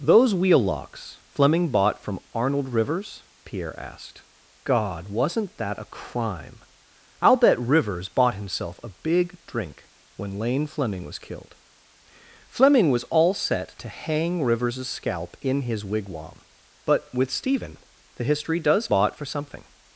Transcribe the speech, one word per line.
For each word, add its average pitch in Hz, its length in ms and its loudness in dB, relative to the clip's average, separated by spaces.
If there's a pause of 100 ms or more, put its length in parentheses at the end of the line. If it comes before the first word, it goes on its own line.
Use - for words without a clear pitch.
"Those 208 320 6
wheel 175 300 4
locks - 560 -6 (100)
Fleming 156 400 2
bought 104 300 2
from 98 220 -6 (120)
Arnold 135 360 -2
Rivers?" 127 560 -4 (200)
Pierre 85 340 -8
asked. - 440 -14 (400)
"God, 101 460 -2
wasn't 160 480 -2
that 101 200 -4
a 107 80 -10
crime! - 800 -8 (560)
I'll 214 140 6
bet 220 240 4
Rivers 113 500 0
bought 123 240 2
himself 98 480 -8
a 110 80 -12
big 175 560 -2
drink 90 440 -8 (260)
when 101 240 -6
Lane 127 260 0
Fleming 107 400 -4
was 73 140 -12
killed. - 360 -14 (920)
Fleming 262 400 6
was 120 220 2
all 170 240 4
set - 420 -4
to 120 120 -10
hang 165 540 -2
Rivers's 120 460 0
scalp 90 500 -6
in 139 220 0
his 113 240 -4
wigwam... 98 560 -6 (420)
But - 300 0
with 127 160 0
Stephen, 87 480 -4 (380)
the - 80 -6
history 147 360 -2
does 160 280 2
bought 101 300 2
for 147 100 -10
something. - 400 -8 (300)